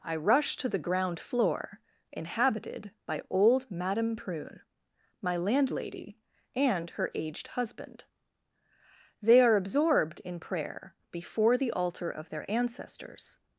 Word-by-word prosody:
I 165 - -3
rush 255 - +3
to 255 - -2
the 195 - -1
ground 180 +1 -1
floor, 245 -1 -1 0.3
inhabited 225 -3 -1
by 155 -2 -3
old 235 +7 +4
Madame 200 +5 -1
Prune, 180 -8 -8 0.6
my 180 -3 -1
landlady, 255 +10 -1 0.4
and 205 -11 +1
her - - -3
aged 155 -1 -5
husband; 245 -3 -6 1.2
they 230 +4 +9
are 235 -3 +7
absorbed 205 - +2
in 180 -1 -8
prayer 175 +1 -6 0.2
before 215 +7 +2
the 255 -3 -1
altar 180 -1 -2
of 155 +1 -9
their 155 +4 -7
ancestors. 240 +2 -3
200 Hz, 125 wpm, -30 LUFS, 175-245 Hz, 1.2 s, they